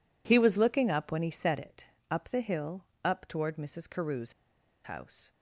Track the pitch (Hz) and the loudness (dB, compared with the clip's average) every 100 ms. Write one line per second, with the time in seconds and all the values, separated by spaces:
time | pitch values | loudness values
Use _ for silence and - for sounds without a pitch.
0 | _ _ - 240 226 190 233 277 240 151 | _ _ 4 8 8 6 2 4 2 0
1 | - 160 165 - 175 147 - - - _ | -2 -2 -2 0 0 0 -6 -18 -20 _
2 | _ 165 - 247 226 160 147 185 _ _ | _ -6 -2 -4 -2 -4 -4 -8 _ _
3 | 175 185 - 160 156 156 147 170 - - | -2 -2 -4 -2 -2 -4 -8 -8 -8 -6
4 | 156 131 117 - _ _ _ _ - 78 | -4 -4 -6 -12 _ _ _ _ -12 -12
5 | 64 - - _ | -12 -14 -14 _